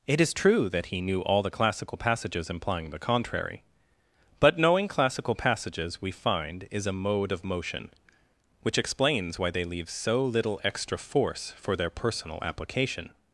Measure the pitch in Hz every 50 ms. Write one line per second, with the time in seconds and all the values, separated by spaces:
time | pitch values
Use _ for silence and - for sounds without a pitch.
0 | _ - 139 151 165 - - - - 190 220 226 127 92 87 87 85 - 95 92
1 | 92 95 95 92 - - 98 101 101 95 - - 113 110 107 - - - - -
2 | - 120 117 - - 101 - 87 80 - 90 82 - 104 95 85 80 76 76 -
3 | - - 120 120 117 - - 85 - - - - _ _ _ _ _ _ _ _
4 | _ _ _ _ _ _ _ _ 143 147 165 165 160 165 175 190 202 202 - -
5 | 135 131 - - - - 113 - - 131 117 - - 92 - - 82 85 - -
6 | - 95 90 - - 120 101 82 78 78 87 90 95 - - 104 98 101 95 95
7 | 95 101 104 101 98 95 98 87 - 95 90 90 - - - - - - _ _
8 | _ - _ _ _ _ _ _ _ _ _ _ - 117 - - 110 - - -
9 | 135 147 156 110 90 85 82 - - 87 90 92 87 87 87 87 82 - - -
10 | - 113 113 127 135 131 113 117 113 110 101 - - 98 - - - - - -
11 | - - - 147 117 82 76 - - - - - - - 98 85 87 85 - -
12 | - 117 - - - 80 80 82 - 82 - - - - - 127 131 127 - -
13 | 76 - - _ _ _